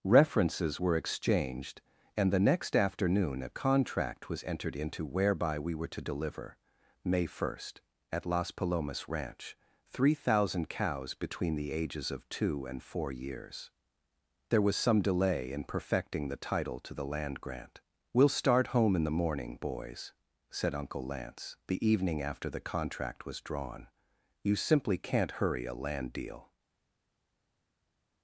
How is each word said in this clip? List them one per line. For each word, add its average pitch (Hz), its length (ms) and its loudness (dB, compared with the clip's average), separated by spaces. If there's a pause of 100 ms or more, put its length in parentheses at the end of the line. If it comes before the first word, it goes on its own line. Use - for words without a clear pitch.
References 92 760 6
were 90 160 4
exchanged, 73 840 -2 (340)
and 95 160 4
the 92 80 4
next 135 360 2
afternoon 90 680 2
a 62 60 -6
contract 131 800 0
was 82 160 -4
entered 85 300 -4
into 76 300 -4
whereby 82 540 0
we 80 160 -4
were 80 140 -4
to - 120 -10
deliver, 73 560 -6 (460)
May 90 220 2
first, - 560 -8 (280)
at 87 160 -4
Las 87 260 0
Palomas 82 580 -2
ranch, 69 480 -8 (280)
three 139 280 2
thousand 104 560 0
cows 71 440 -4
between 82 420 -2
the 73 180 -4
ages 76 380 -4
of 65 180 -10
two 73 360 -2
and 64 160 -8
four 78 300 -4
years. 64 600 -10 (760)
There 110 140 6
was 101 160 4
some 110 240 4
delay 90 500 2
in 71 140 -4
perfecting 87 640 -2
the 67 80 -4
title 73 420 -4
to - 140 -12
the 71 120 -4
land 71 360 -4
grant. 64 400 -12 (320)
"We'll 139 160 8
start 127 380 2
home 110 280 4
in 80 80 4
the 78 80 2
morning, 73 460 0
boys," 60 560 -8 (360)
said - 240 -2
Uncle 69 320 -6
Lance, 64 520 -8 (100)
the 95 180 -2
evening 92 360 2
after 73 280 -4
the 69 120 -6
contract 78 640 -4
was 65 160 -8
drawn. 60 460 -6 (560)
"You 101 120 2
simply 113 420 2
can't - 440 -2
hurry 67 240 0
a 62 80 -6
land 67 400 -4
deal. 55 400 -10 (1700)